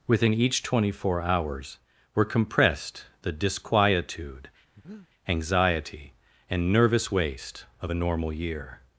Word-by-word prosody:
Within 115 -2 +4
each 125 +3 +2
twenty 110 -5 +1
four 95 -3 -2
hours 80 -6 -3 0.4
were 110 - +4
compressed 110 0 +1 0.2
the - - -4
disquietude, 95 - 0 0.8
anxiety 85 -1 0 0.4
and 90 0 -1
nervous 115 0 +4
waste 75 -8 -3 0.2
of 90 -2 -5
a 85 - -3
normal 85 -2 -2
year. 80 -2 -8
90 Hz, 115 wpm, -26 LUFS, 80-105 Hz, 0.8 s, Within